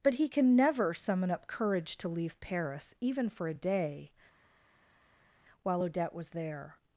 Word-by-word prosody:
But 275 Hz, -2 st, +5 dB
he 310 Hz, +4 st, +3 dB
can 260 Hz, -3 st, +6 dB
never 255 Hz, -, +5 dB
summon 185 Hz, 0 st, 0 dB
up 175 Hz, -, -3 dB
courage 195 Hz, -7 st, -1 dB
to 180 Hz, -, -4 dB
leave 165 Hz, -1 st, -5 dB
Paris, 160 Hz, -7 st, -5 dB
even 255 Hz, -1 st, 0 dB
for 175 Hz, -4 st, -6 dB
a 160 Hz, -, -3 dB
day, 155 Hz, -, -2 dB, 1.5 s
while 180 Hz, -2 st, +1 dB
Odette 170 Hz, -2 st, -2 dB
was 165 Hz, -1 st, -9 dB
there. 155 Hz, -4 st, -8 dB
180 Hz, 155 wpm, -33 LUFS, 165-230 Hz, 1.5 s, can